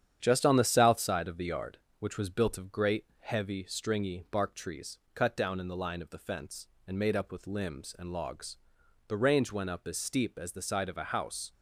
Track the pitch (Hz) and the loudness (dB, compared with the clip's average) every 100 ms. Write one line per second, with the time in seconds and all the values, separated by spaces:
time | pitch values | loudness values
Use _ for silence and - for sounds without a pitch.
0 | _ _ - 127 147 131 117 - 117 113 | _ _ 2 4 6 6 6 8 8 8
1 | - 90 85 85 87 76 55 - _ _ | 2 0 -2 -4 -4 -4 -6 -12 _ _
2 | 107 - 98 92 110 - 92 - 104 107 | -6 -4 -4 2 2 0 -8 0 2 2
3 | _ _ - 113 98 98 92 - 110 107 | _ _ -4 -2 -2 -6 -6 -6 -2 0
4 | 98 90 92 104 101 - 95 71 - - | 0 -6 -4 -2 -2 -4 -10 -10 -12 -16
5 | _ - 120 - 98 95 90 90 90 87 | _ 0 0 2 -2 -2 -4 -4 -4 -4
6 | 80 90 - 87 - - - _ - 95 | -8 -12 -6 -6 -6 -14 -16 _ -6 0
7 | 107 101 92 90 - 101 92 69 - - | 2 2 -2 -10 -6 -4 -4 -6 -12 -10
8 | 90 87 73 67 - - _ _ _ _ | -8 -4 -6 -8 -12 -14 _ _ _ _
9 | _ 104 131 147 120 104 92 87 87 82 | _ 2 4 4 2 -2 -4 -6 -6 -6
10 | - 135 107 - 87 95 - 101 92 82 | -2 0 -2 -4 -10 -8 -2 0 0 -4
11 | 78 113 67 - - _ | -4 -2 -4 -8 -12 _